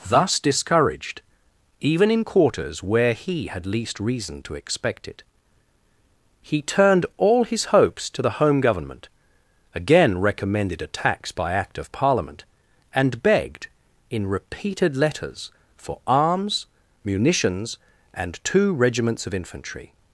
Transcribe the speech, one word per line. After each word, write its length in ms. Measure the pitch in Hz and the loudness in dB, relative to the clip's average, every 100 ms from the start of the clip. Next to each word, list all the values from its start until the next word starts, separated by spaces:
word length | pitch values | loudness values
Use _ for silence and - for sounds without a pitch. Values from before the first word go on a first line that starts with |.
| - | 4
Thus 320 | 127 185 - | 2 4 0
discouraged, 800 | 147 135 - 165 123 71 - - _ _ _ _ _ _ | 0 0 2 2 2 -2 -12 -16 _ _ _ _ _ _
even 300 | 139 160 208 | -2 2 2
in 140 | 226 | 2
quarters 580 | 220 190 139 - 71 78 | 2 4 4 2 -10 -8
where 320 | 92 113 120 | -2 2 2
he 340 | 113 - 175 98 | 0 -6 -6 -6
had 180 | 92 | -8
least 340 | 90 110 113 - | -6 -6 -6 -6
reason 420 | 104 127 98 73 | -4 -4 -8 -12
to 120 | - | -12
expect 520 | 73 - - 120 - - | -14 -10 -6 -6 -6 -14
it, 160 | - _ _ _ _ _ _ _ _ _ _ _ _ | -18 _ _ _ _ _ _ _ _ _ _ _ _
he 200 | - 151 | -6 -4
turned 420 | - - 196 190 - - | -2 4 6 4 0 0
all 260 | 190 240 | 2 2
his 220 | 233 226 | 0 -4
hopes 440 | - 202 101 - - | 2 4 4 0 -10
to 120 | - | -4
the 180 | 120 - | -4 2
Home 200 | 151 143 | 2 4
Government; 480 | 127 95 69 64 - _ _ _ _ _ _ 85 | 2 0 -6 -14 -20 _ _ _ _ _ _ -10
again 420 | 87 170 147 90 | 4 6 6 4
recommended 640 | 101 98 101 104 98 80 | 0 0 -2 0 -2 -4
a 60 | 76 | -10
tax 440 | - 131 95 - | -4 -2 -2 -8
by 200 | - 85 | -6 -2
Act 260 | 95 90 - | -2 -2 -10
of 140 | 76 | -12
Parliament, 540 | - 139 123 73 71 _ _ _ _ _ | -2 0 0 -4 -12 _ _ _ _ _
and 280 | 131 135 117 | 0 0 0
begged, 460 | 208 190 67 - - _ _ _ _ | 2 2 0 -12 -18 _ _ _ _
in 160 | 117 98 | -4 -2
repeated 680 | 98 _ - 208 190 180 131 | -4 _ -8 -8 0 0 2
letters, 540 | 151 - 69 - - _ _ _ | -2 -2 -12 -12 -18 _ _ _
for 240 | - - - | -12 -10 2
arms, 580 | 131 160 185 202 - - _ _ _ | 4 4 0 -2 -6 -8 _ _ _
munitions, 720 | 98 98 131 175 104 92 113 - _ _ _ | -4 0 2 2 -2 -2 -8 -12 _ _ _
and 280 | - 90 82 | -8 -8 -6
two 320 | - 190 202 | -2 2 2
regiments 520 | 156 120 117 117 117 - | 2 2 2 -2 -2 -4
of 80 | |
infantry. 580 | 98 85 69 - - - _ _ | -6 -6 -14 -14 -14 -16 _ _